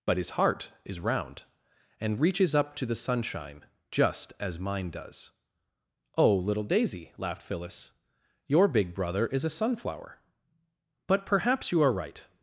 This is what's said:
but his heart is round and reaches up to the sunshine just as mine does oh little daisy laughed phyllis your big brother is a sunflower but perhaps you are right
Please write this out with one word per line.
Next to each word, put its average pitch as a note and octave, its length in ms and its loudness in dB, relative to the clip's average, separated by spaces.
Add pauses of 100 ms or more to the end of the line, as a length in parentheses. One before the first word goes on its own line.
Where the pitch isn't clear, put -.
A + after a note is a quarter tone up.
but F2+ 120 2
his F2+ 140 -2
heart - 400 0 (120)
is F2+ 160 -8
round F2 440 -4 (560)
and A2 200 -2
reaches E3+ 360 2
up C#3+ 220 0
to - 80 -2
the A#2 100 -2
sunshine D#2 680 -4 (260)
just - 480 0
as F#2 180 -4
mine F#2+ 320 -4
does - 400 -12 (880)
oh B2 180 8
little G2+ 280 0
daisy B2 540 -2
laughed F2 260 -6
phyllis - 480 -8 (560)
your F3 220 4
big G2+ 240 2
brother F#2 400 0
is C3+ 100 0
a D#3+ 60 -2
sunflower F3+ 720 -4 (840)
but G3 200 0
perhaps A#3 480 0
you E3 80 4
are C#3 100 6
right E2+ 340 -6 (180)